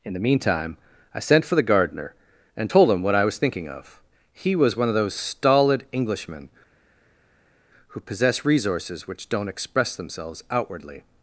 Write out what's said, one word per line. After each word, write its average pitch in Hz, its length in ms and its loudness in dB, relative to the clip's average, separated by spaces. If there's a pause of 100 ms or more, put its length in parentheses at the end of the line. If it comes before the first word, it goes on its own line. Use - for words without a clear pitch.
In 101 100 -10
the 90 60 -6
meantime 92 580 0 (360)
I 107 60 -8
sent 156 260 4
for - 100 -4
the 143 80 4
gardener, 87 520 0 (400)
and 107 160 -6
told 170 240 6
him 90 100 2
what 98 140 2
I 101 100 4
was 104 120 -2
thinking 95 300 -4
of. 69 340 -16 (300)
He 190 240 -2
was 127 220 2
one 120 120 0
of 107 60 -2
those 104 200 0
stolid 139 800 2
Englishmen, 95 560 -6 (1400)
who - 120 -12
possess 117 460 -2
resources 101 600 0
which - 220 -12
don't 104 200 -4
express - 460 -4
themselves 82 540 -12
outwardly. 78 540 -6 (180)